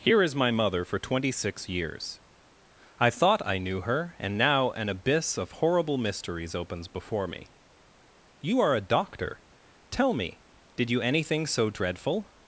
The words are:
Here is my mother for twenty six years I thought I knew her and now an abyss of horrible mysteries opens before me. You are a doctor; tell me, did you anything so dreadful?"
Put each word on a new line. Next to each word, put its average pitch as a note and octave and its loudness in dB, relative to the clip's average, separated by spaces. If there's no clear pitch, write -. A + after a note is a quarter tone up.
Here G#3 6
is D#3 0
my C3 2
mother G#2 2
for G2 -4
twenty C3 -2
six - -6
years F2 -6
I A#2+ 6
thought G3 2
I G2 0
knew F#2 -2
her D#3 -4
and G2 -4
now C3 2
an G#2+ -4
abyss C3 0
of - -6
horrible D#3+ 2
mysteries F2 -4
opens F2 -6
before F#2+ -4
me. - -12
You A#3 0
are D3+ 4
a G2+ -2
doctor; - -2
tell B3+ 2
me, G2+ -4
did A#2+ 0
you A#2+ 2
anything D3+ 0
so A2+ 0
dreadful?" G#2 -2